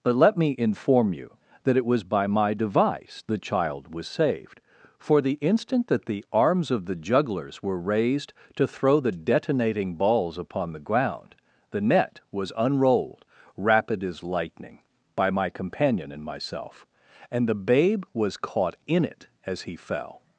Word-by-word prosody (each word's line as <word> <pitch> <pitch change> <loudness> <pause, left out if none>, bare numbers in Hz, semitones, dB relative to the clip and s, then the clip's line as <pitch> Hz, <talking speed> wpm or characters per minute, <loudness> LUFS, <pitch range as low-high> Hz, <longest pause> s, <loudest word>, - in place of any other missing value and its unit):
But 125 - +3
let 205 - +7
me 155 -5 +2
inform 115 -1 +3
you - - -14 0.3
that 130 -1 +3
it 130 - +3
was 120 -2 +2
by 100 +2 +1
my 105 +1 +2
device 105 -2 0
the 110 - -1
child 70 -6 -3
was 85 0 -8
saved; - - -2 0.4
for 150 -1 +4
the 135 +1 -1
instant 230 - +1
that - - +1
the 105 -2 -5
arms 175 -6 +3
of 110 -9 -1
the 95 - -3
jugglers 75 -3 -1
were 95 -3 -3
raised 115 +10 0 0.2
to 140 - +2
throw 135 +3 +3
the 125 -6 0
detonating 110 - 0
balls 90 -1 +1
upon 90 -1 -6
the 75 - -11
ground, 75 - -2 0.3
the - - -4
net - - +3
was 95 -2 -5
unrolled, 130 +2 +2 0.3
rapid 110 0 +3
as 90 -5 -6
lightning, 85 -2 -6 0.4
by 95 0 +3
my 95 -1 0
companion 90 -5 -1
and 75 +1 -12
myself; - - -9 0.4
and 120 -1 +1
the 110 - +1
babe 145 - +3
was 105 -4 -1
caught - - -2
in - - +3
it - - -8 0.2
as - - -6
he - - -8
fell!" - - -8
110 Hz, 165 wpm, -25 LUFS, 95-130 Hz, 0.4 s, let